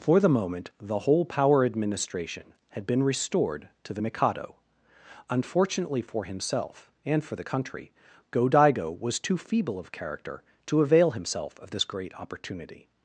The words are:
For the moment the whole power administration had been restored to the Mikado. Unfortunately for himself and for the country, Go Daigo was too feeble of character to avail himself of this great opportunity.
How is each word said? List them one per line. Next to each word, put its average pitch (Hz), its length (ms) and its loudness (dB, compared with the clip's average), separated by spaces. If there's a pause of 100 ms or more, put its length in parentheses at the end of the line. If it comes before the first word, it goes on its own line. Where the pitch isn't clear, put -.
For 165 180 6
the 190 100 6
moment 90 500 0
the 104 260 -4
whole 160 200 4
power 139 380 4
administration 104 920 -4 (140)
had 104 180 -8
been 123 160 2
restored 131 680 -2 (140)
to - 100 -10
the 101 80 -4
Mikado. 110 560 -2 (760)
Unfortunately 156 720 0
for 107 220 -6
himself - 680 -6 (160)
and 151 200 0
for 113 100 -8
the 90 80 -10
country, - 520 -6 (380)
Go 127 200 2
Daigo 117 500 4
was 120 180 -4
too 185 200 -2
feeble 160 400 -2
of 87 140 -14
character 73 500 -10 (240)
to 151 160 2
avail 156 300 6
himself 85 480 -8
of - 100 -20
this 104 160 -2
great 92 300 -10
opportunity. - 760 -12 (140)